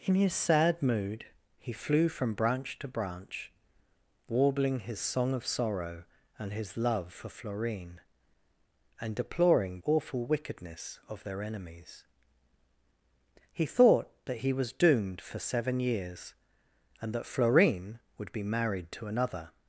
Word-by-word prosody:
In 190 - +3
his 195 -2 +4
sad 165 0 +4
mood 110 -5 -1 0.3
he - - -7
flew 150 +8 +2
from 125 -8 -2
branch 125 +5 -1
to 140 - -7
branch, 95 -7 -6 0.8
warbling 135 +1 +2
his 110 -1 -8
song 130 +1 0
of 125 0 -6
sorrow 90 -9 -2 0.3
and 100 -2 -6
his 105 -3 -6
love 115 -7 -1
for - - -11
Florine, 100 -5 -6 1.0
and 110 -1 -5
deploring 110 - +3
awful 145 - 0
wickedness 120 - -5
of - - -10
their 95 +1 -6
enemies. 90 -6 -10 1.5
He 165 - -1
thought 245 - +6 0.2
that 125 -4 -5
he 135 +3 +1
was 130 -2 -2
doomed 110 - +4
for - - -9
seven 125 +1 -1
years, 100 -8 -3 0.7
and 115 0 -6
that 120 - -3
Florine 115 - +4 0.2
would 100 -3 -9
be 110 - -3
married 100 -5 -2
to 115 - -9
another. 105 -7 -3
115 Hz, 135 wpm, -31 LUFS, 100-130 Hz, 1.5 s, thought